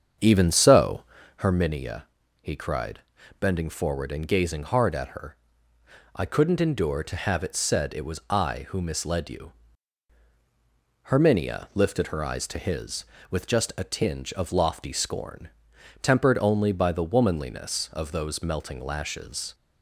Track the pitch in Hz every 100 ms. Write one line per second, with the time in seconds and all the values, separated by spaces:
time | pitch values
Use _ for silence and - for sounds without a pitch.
0 | _ _ 107 98 87 - - 123 - -
1 | _ - - - 101 90 85 73 64 53
2 | - _ _ _ - 73 - 69 53 -
3 | _ _ - - 98 87 80 - 82 69
4 | 69 73 80 98 87 78 73 127 110 73
5 | 67 - 78 _ _ _ _ _ _ -
6 | _ - 95 - 156 175 160 120 78 71
7 | - 82 - 87 - - - 95 71 -
8 | 78 80 _ 101 78 57 - 95 85 76
9 | 73 85 80 - 78 _ _ _ _ _
10 | _ _ _ _ _ _ _ _ _ _
11 | - 135 160 101 64 52 - 98 98 -
12 | 87 78 71 64 - - - 73 57 -
13 | - - - 92 - 117 - - 92 -
14 | 107 67 65 - 85 90 80 - 69 -
15 | - - - - 82 _ _ _ - -
16 | - 131 135 123 104 104 104 92 90 85
17 | 82 117 117 80 65 53 - - - -
18 | 76 82 76 - 82 78 - 67 65 73
19 | 73 - - - - - _ _